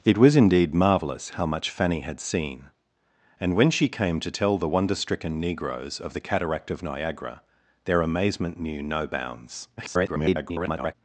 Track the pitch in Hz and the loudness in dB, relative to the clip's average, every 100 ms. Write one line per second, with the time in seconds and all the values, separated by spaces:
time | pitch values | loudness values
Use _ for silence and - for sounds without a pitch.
0 | - 101 135 147 104 90 85 85 95 92 | 4 8 8 8 8 6 4 4 4 4
1 | 78 65 - - 82 78 - - 90 80 | 0 -8 -10 -6 -4 -4 -6 -2 0 0
2 | 71 69 - 92 76 64 69 _ _ _ | -6 -10 -4 -4 -4 -10 -18 _ _ _
3 | _ _ _ _ 90 90 151 - 147 - | _ _ _ _ -2 4 2 4 -2 0
4 | 95 82 85 - 101 101 82 90 95 95 | 0 0 -4 -2 0 0 0 0 0 -2
5 | - 87 87 78 85 80 73 64 69 - | -4 -4 -4 -4 -4 -4 -6 -6 -10 -10
6 | 82 - - 95 85 78 - 78 82 69 | -10 -10 -4 -4 -2 -4 -6 -8 -6 -6
7 | 80 76 62 60 _ _ _ _ - 87 | -6 -6 -12 -14 _ _ _ _ 0 2
8 | 82 82 101 92 87 85 80 76 73 78 | 2 0 0 -2 -6 -6 -8 -6 -4 -4
9 | 73 69 64 58 60 - - - - 90 | -4 -6 -6 -12 -16 -18 -16 -16 -4 -2
10 | 92 90 87 90 - 85 82 80 80 - | -2 0 0 0 -2 -6 -4 -4 -6 -6